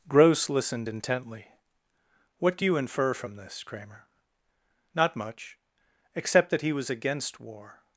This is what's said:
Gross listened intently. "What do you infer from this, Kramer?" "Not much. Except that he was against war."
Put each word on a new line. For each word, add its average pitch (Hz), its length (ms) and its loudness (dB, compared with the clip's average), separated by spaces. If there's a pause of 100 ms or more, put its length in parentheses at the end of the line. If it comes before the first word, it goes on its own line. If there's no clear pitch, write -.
Gross 151 420 6
listened 127 400 -4
intently. 113 600 -6 (920)
"What 180 180 2
do 196 80 -2
you 185 120 4
infer 131 380 0
from 104 220 -10
this, - 280 -14
Kramer?" 104 440 -16 (840)
"Not 165 220 2
much. - 420 -10 (580)
Except 175 340 4
that 151 120 0
he 151 100 -2
was 139 180 -4
against 135 500 -6
war." 107 440 -18 (120)